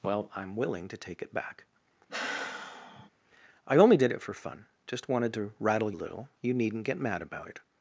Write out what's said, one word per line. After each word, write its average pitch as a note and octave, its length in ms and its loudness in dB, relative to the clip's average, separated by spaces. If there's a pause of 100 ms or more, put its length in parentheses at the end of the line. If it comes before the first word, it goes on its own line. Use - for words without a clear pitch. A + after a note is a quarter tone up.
Well, G#2 320 -2
I'm G2 200 -8
willing G2+ 320 -2
to G#2 100 -10
take - 240 -12
it - 100 -10
back. - 340 -8 (2000)
I C3+ 100 6
only G#3 200 10
did B2+ 140 4
it - 100 -6
for G2+ 140 -8
fun, - 320 -12 (180)
just - 240 -8
wanted A#2+ 240 2
to G#2 260 -4
rattle G#2+ 320 2
a E2 100 -10
little. F2+ 300 -8 (100)
You B2 140 2
needn't A2+ 300 0
get - 120 -2
mad G#2 240 -2
about D2+ 280 -10
it." - 120 -16 (200)